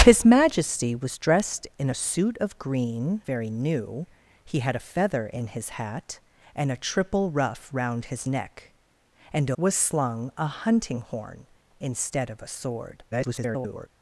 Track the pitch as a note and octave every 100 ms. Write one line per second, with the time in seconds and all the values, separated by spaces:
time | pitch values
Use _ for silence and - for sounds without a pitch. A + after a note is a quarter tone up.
0 | - A3+ A#3 B3+ D#4+ - D3+ - A#2+ A#2
1 | C3 - - F3 - - - - C#3 B2
2 | - - G#3+ A#3 G3+ - C3+ C3 A#2+ A#2
3 | C#3 G#3+ - B2 A2 A2 C#3+ D3+ G2 A2+
4 | F3 - _ _ - D3+ B2+ A#2+ - -
5 | G3 B2+ G#2+ A#2+ A#2 A#2 - - A2 A2+
6 | - - _ _ - - C#3 B2 - -
7 | F#3 G3 G3 C#3+ B2+ A2+ - C3 B2 A#2+
8 | - B2 C3 C3+ G2 - - _ _ _
9 | _ _ - D#3 C#3 C3 F3+ - - D#3
10 | B2+ A2+ B2 - D#3 - A3 A3+ - B2
11 | - A#2 G#2 - - _ _ _ C#3 A#2+
12 | - C#3+ B2 A2 - - C3 A2+ - -
13 | - A#2+ B2 A#2+ A#2+ B2+ A#2 F2+ - _